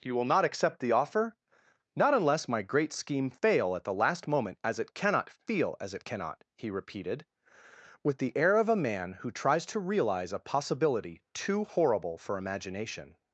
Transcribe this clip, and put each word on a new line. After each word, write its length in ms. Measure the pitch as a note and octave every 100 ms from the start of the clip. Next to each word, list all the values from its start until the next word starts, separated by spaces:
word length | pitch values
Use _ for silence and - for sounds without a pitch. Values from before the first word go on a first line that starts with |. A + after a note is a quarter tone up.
"You 120 | B2+
will 100 | A#2+
not 200 | B2 F3
accept 360 | E3+ - E3+ -
the 120 | A#2+
offer?" 440 | A2+ C#3+ G#3+ A3+ _ _ _ _ _ _
"Not 200 | - A#3+
unless 340 | C4 D3+ D#3 -
my 140 | A2
great 280 | F#2+ C3+ D#3+
scheme 380 | - - C#3 C3+
fail 480 | - A3 E3 F#2 F2+
at 80 |
the 80 | -
last 340 | G2 A#2+ F3 -
moment 300 | D3 G#2 -
as 140 | A2+ A2+
it 160 | -
cannot 340 | - G3+ D#3+ -
feel 480 | - - G#3 G2+ -
as 140 | G2
it 120 | F#2
cannot!" 380 | - G#2+ D#2+ - _ _
he 140 | A2+
repeated, 560 | F#2+ - G2+ F2 C3 - _ _ - - - - -
with 140 | D3 C3+
the 180 | C3
air 220 | - E3+ G#3+
of 140 | A3
a 60 | A3
man 360 | C3 G2+ F2+
who 180 | F#2 A#2+
tries 360 | - C#3+ D#3 E3+
to 120 | A3
realize 540 | F3+ G3+ A2+ F#2 F2+
a 60 | G2
possibility 840 | - C#3 C#3+ C#3+ D#3 A#2 F2 E2 _
too 300 | - - G3+
horrible 520 | G#3 - D3+ G#2 E2+ E2
for 220 | - G2
imagination. 800 | F#2+ G2 G2 F#2+ A2 - C#2+ _ _